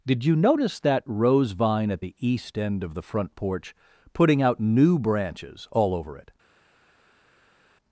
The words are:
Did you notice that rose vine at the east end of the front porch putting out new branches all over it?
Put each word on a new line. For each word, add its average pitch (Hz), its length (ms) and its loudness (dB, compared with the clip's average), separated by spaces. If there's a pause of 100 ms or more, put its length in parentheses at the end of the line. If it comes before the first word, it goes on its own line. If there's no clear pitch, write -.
Did 127 200 0
you 165 100 4
notice 240 440 2
that 139 260 0
rose 120 460 2
vine 107 400 0
at 92 100 -6
the 92 220 -10
east 123 360 -4
end 104 280 -4
of 80 100 -10
the 90 80 -8
front 101 320 -6
porch 92 400 -6 (380)
putting 156 280 2
out 123 220 2
new 131 380 4
branches 101 720 -4
all 101 240 0
over 76 220 -8
it? - 160 -20 (1600)